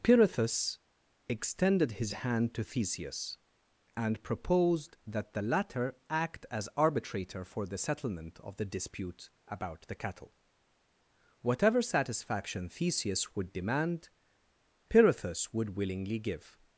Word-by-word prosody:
Pirithous 205 - +6 0.5
extended 155 - +3
his 105 0 -3
hand 115 -1 0
to 115 - -2
Theseus 110 -5 -3 0.6
and 110 -1 -1
proposed 175 -3 +2
that 105 -1 -5
the 105 - -2
latter 125 - 0
act 160 +1 -2
as 110 -2 -4
arbitrator 100 - +1
for 100 +2 -5
the 100 +2 -6
settlement 105 - -4
of 100 -2 -11
the 110 - -3
dispute 95 -1 -7 0.2
about - - -7
the - - -6
cattle: - - -9 1.1
whatever 205 - +5
satisfaction 105 - -1
Theseus 140 - 0
would 95 -3 -4
demand 150 - -1 0.8
Pirithous 225 - +6
would 110 -2 -1
willingly 95 +2 -3
give. 110 -3 -7
115 Hz, 115 wpm, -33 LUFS, 100-155 Hz, 1.1 s, Pirithous